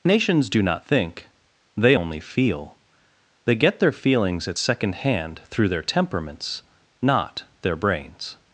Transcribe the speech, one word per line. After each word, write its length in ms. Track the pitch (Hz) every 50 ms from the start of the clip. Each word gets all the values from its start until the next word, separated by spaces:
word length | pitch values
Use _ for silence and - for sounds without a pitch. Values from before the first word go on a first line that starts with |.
| _
Nations 460 | 170 196 226 220 - 180 156 131 107
do 140 | - 110
not 240 | 98 90 82 - -
think, 420 | - 147 131 90 82 - - - - _ _ _ _ _ _ _ _ _
they 180 | - 107 123
only 280 | 139 98 85 82 78 76
feel. 580 | - - - 127 131 117 82 73 73 - - _ _ _ _ _ _ _ _ _ _ _ _ _ _
They 100 | - 120
get 240 | 110 135 180 214 -
their 120 | - 156
feelings 560 | 127 - - 135 131 120 101 92 87 85 -
at 120 | 98 87
second 400 | - - - 120 - - 101 92
hand 440 | - - 139 123 87 80 80 80 - -
through 240 | _ - - 107 95
their 140 | 90 82
temperaments, 800 | - - - 180 185 180 - 87 80 73 73 - - - - - _ _ _ _ _ _ _ _
not 440 | - 135 139 110 - - - - - _ _ _
their 160 | - 95 82
brains. 600 | 78 104 101 92 76 69 - - - - - - _ _ _